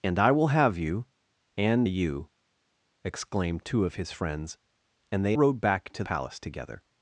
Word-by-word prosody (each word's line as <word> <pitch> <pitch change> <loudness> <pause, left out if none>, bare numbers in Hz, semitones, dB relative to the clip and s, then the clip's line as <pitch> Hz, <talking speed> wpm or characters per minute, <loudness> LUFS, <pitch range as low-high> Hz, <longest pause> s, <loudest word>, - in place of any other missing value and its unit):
'And 90 -3 -1
I 115 +6 +7
will 155 +3 +4
have 140 - +4
you,' 85 +9 -3 0.5
'And 115 +3 +3
you,' 90 -8 -2 0.8
exclaimed 85 -4 -4
two 110 -6 0
of 90 - -4
his - - -7
friends, 75 +1 -6 0.5
and 100 0 -1
they 105 +2 +2
rode 140 -5 +4
back 95 -1 +1
to - - -6
palace - - -5
together. - - -12
100 Hz, 160 wpm, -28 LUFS, 85-120 Hz, 0.8 s, I